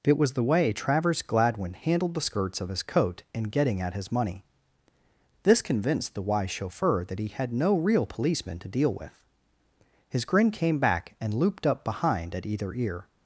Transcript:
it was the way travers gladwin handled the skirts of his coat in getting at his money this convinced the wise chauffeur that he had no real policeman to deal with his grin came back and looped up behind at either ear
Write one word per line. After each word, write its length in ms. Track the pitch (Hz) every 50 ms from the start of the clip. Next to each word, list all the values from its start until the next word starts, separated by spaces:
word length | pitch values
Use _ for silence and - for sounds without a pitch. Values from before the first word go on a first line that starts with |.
| -
it 140 | 143 147
was 160 | 143 151 131 131
the 100 | 135 117
way 300 | 123 156 180 165 117 104
travers 480 | - - - 139 156 165 175 165 -
gladwin 520 | - - 113 110 113 120 113 104 95 90 92
handled 400 | - - 160 170 175 180 175 165
the 80 | 165
skirts 400 | - - - 104 95 92 - -
of 80 | 95 90
his 140 | 95 90 -
coat 400 | - - 175 123 90 90 - - _ -
in 100 | 113 110
getting 360 | 104 - 139 147 131 104 92
at 120 | 92 90 87
his 180 | 101 95 -
money 320 | 113 123 117 95 92 95 - _ _ _ _ _ _ _ _ _ _ _ _ _ _ _ _ _ _ _ _
this 180 | 185 226 226
convinced 520 | - - 143 107 98 131 156 - - - _
the 80 | 104
wise 300 | 92 101 104 104 101 107
chauffeur 520 | - - 101 90 - - 190 180 120 90 90
that 140 | - 95 98
he 80 | 107
had 240 | 104 - - 131 120
no 240 | 120 120 151 196 208
real 300 | 165 160 196 233 175 107
policeman 540 | - - - 120 160 170 - - 92 87 87
to 80 | -
deal 260 | 98 104 123 147 135 90
with 260 | - - - - _ _ _ _ _ _ _ _ _ _ _ _ _ _ _ _ _ _ _
his 160 | - 123 117
grin 260 | - - 196 220 220
came 260 | 208 - 165 165 160
back 380 | 143 139 113 90 85 - - - _
and 140 | 117 107 107
looped 320 | 113 160 202 - - -
up 180 | 151 135 - _
behind 520 | 113 107 - - 160 117 85 85 87 95
at 100 | 92 -
either 280 | 104 104 101 104 95 -
ear 340 | 123 123 104 87 87 95 _ _ _ _